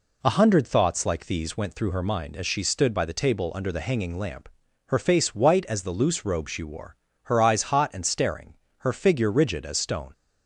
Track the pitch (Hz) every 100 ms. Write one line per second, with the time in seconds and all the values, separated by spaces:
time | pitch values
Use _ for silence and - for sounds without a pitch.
0 | _ _ 131 120 220 185 117 123 90 -
1 | 101 85 - 90 80 - 101 - 107 90
2 | 92 101 76 80 - - 90 - 135 98
3 | 82 - 139 101 85 98 95 82 110 127
4 | 90 87 98 65 - _ _ _ _ 127
5 | - 175 - 101 170 190 - 107 90 90
6 | 147 165 101 85 76 - 78 76 - _
7 | _ _ - 117 113 107 - 139 147 92
8 | 82 - 123 73 - - _ _ 131 -
9 | 196 147 110 110 151 80 69 76 - 85
10 | 67 - _ _